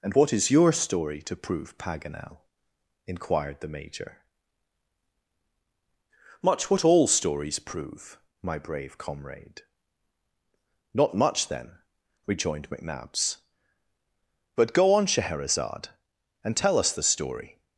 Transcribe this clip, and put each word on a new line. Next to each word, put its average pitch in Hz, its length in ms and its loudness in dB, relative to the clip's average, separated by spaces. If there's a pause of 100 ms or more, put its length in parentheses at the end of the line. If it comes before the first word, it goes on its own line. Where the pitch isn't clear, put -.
"And 98 120 -6
what 139 200 6
is 104 160 0
your 165 220 8
story 76 520 -2
to - 120 -6
prove, 82 420 -8
Paganel?" 76 600 -10 (680)
inquired 76 540 -2
the - 80 -10
Major. - 560 -12 (2250)
"Much - 300 0
what 196 140 2
all 165 220 8
stories 73 520 0
prove, - 580 -12 (240)
my 85 160 -6
brave 73 400 -8
comrade." - 680 -12 (1300)
"Not 139 200 2
much 117 360 0
then," 60 300 -10 (460)
rejoined 78 440 -4
McNabbs. - 680 -8 (1160)
"But 113 180 2
go 190 200 6
on, 202 120 4
Scheherazade, 76 840 -2 (540)
and 110 120 -4
tell 190 240 4
us - 140 2
the 80 100 -4
story." 67 560 -4 (180)